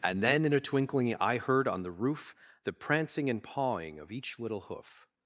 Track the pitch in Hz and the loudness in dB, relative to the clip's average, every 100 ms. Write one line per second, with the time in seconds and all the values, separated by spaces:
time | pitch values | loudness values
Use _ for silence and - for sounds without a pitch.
0 | 90 92 113 147 156 143 - 139 135 139 | 0 2 4 4 4 2 2 0 2 2
1 | 120 113 101 120 - 131 127 92 90 87 | 2 2 0 0 2 2 2 0 -4 -2
2 | 123 151 - - - _ - - - 151 | -2 -2 -10 -20 -20 _ -10 -8 0 2
3 | 156 - 139 113 - - 131 101 80 76 | 2 0 0 -2 -4 -2 -2 -2 -6 -10
4 | 76 120 - - 113 104 - 107 - - | -10 -10 -10 -8 -6 -6 -6 -12 -12 -20
5 | _ _ | _ _